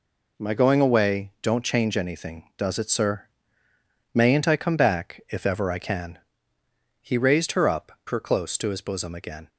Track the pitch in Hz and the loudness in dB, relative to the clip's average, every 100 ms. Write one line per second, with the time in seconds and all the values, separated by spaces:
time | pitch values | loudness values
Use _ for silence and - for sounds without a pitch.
0 | _ _ _ _ 107 107 127 139 135 117 | _ _ _ _ -4 2 4 6 4 4
1 | 101 98 98 _ 113 120 - 123 110 101 | 4 0 -6 _ -2 -2 0 0 0 -2
2 | 90 82 82 82 - - 98 92 110 - | -4 -8 -10 -12 -18 -6 -4 -4 -2 0
3 | 104 101 _ _ _ _ _ _ _ _ | 0 -2 _ _ _ _ _ _ _ _
4 | _ 120 120 143 156 156 - 160 123 87 | _ 2 4 4 2 0 0 2 2 2
5 | 87 - _ 95 98 92 95 90 - 92 | -6 -18 _ -4 -2 -2 -2 -4 -4 -6
6 | 87 87 _ _ _ _ _ _ _ _ | -6 -14 _ _ _ _ _ _ _ _
7 | - 123 131 151 165 185 131 78 - - | -6 0 2 2 2 0 0 0 -6 -20
8 | - 117 - 110 85 - 107 98 - 95 | -8 -8 -2 -2 -2 -4 -4 -4 -6 -6
9 | 90 87 - 78 - | -6 -8 -12 -14 -16